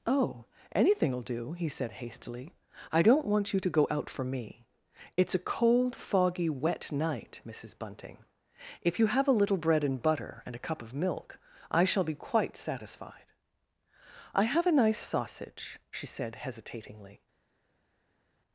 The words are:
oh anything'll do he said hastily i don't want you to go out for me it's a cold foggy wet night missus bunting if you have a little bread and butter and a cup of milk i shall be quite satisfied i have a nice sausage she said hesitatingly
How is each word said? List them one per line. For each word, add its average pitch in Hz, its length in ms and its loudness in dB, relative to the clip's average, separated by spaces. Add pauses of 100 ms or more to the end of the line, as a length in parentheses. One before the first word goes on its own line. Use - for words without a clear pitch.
oh 233 380 0 (260)
anything'll 170 500 4
do 120 320 -4
he 170 160 -2
said 120 300 -6
hastily 123 560 -10 (360)
i 165 120 4
don't 254 240 6
want 202 260 0
you 196 60 2
to 185 100 0
go 147 220 4
out 151 180 -2
for - 140 -6
me 127 420 -6 (500)
it's 180 200 2
a - 120 -2
cold 247 480 2
foggy 180 540 2
wet 147 420 -2
night 147 540 -4
missus 113 300 -12
bunting - 500 -12 (560)
if 175 160 0
you 226 80 6
have 247 220 2
a 247 120 6
little 202 180 4
bread 160 260 4
and 135 180 0
butter - 420 0
and 120 120 -8
a - 100 -10
cup - 160 -4
of 120 140 -12
milk 151 440 -4 (300)
i 170 160 4
shall 185 180 2
be 151 120 -2
quite - 420 -2
satisfied - 760 -10 (1000)
i 214 120 2
have 285 200 0
a 359 60 4
nice 226 260 4
sausage - 800 -6 (120)
she - 160 -8
said 117 260 -6
hesitatingly 107 880 -12 (1300)